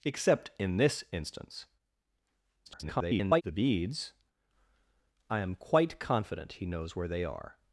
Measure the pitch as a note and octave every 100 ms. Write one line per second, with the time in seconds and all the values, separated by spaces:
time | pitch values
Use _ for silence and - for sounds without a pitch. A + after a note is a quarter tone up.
0 | D3 - - D3+ - - G2 F2+ C#3+ -
1 | - E2+ D2+ - - - - _ _ _
2 | _ _ _ _ _ _ - - D2+ B2
3 | F2 G#2 G2 E3 F#2+ D#2+ C3 F#2+ F#2 D3+
4 | - _ _ _ _ _ _ _ _ _
5 | _ _ _ G#2+ F#2+ F#2 - D#3+ E3+ -
6 | - A#2+ G2+ E2+ D2+ - F2+ E2+ E2 -
7 | F2 E2+ E2+ G1+ G1+ - _